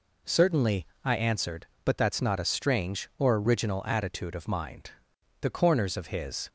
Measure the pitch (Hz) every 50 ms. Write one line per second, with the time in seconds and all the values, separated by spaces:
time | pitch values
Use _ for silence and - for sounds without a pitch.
0 | _ _ _ _ _ - - - 175 190 175 147 123 110 104 90 - - _ _
1 | - 135 123 - 113 117 110 104 - 87 82 82 - _ _ _ _ - 123 -
2 | 123 104 - - 131 113 98 92 90 - - - - 143 131 107 87 90 98 -
3 | - - _ - 143 131 113 107 104 117 120 113 - 107 95 95 104 107 117 110
4 | 104 90 - - 110 107 90 85 - - 98 87 80 64 64 - - - - _
5 | _ _ _ _ _ _ _ _ - 127 - - 175 175 165 123 101 92 - 101
6 | 85 - - 87 73 69 64 - - -